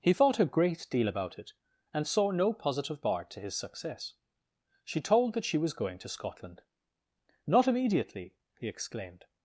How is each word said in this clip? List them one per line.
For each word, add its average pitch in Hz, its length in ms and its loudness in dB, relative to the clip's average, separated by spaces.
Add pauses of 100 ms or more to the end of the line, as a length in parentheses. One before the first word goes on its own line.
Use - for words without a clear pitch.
He 180 120 4
thought 269 300 4
a 180 40 8
great 165 460 0
deal 117 180 2
about 95 320 -4
it, - 140 -18 (400)
and 151 140 -2
saw 202 240 2
no 190 220 2
positive 143 500 -4
bar 92 240 0
to - 140 -16
his 98 160 -8
success. - 580 -10 (680)
She - 160 -4
told 233 340 4
that 220 100 -2
she - 140 -2
was 160 160 0
going 92 260 -4
to - 80 -14
Scotland. - 540 -10 (840)
"Not 247 220 6
immediately!" 202 680 0 (240)
he 117 80 -6
exclaimed. 92 580 -10 (180)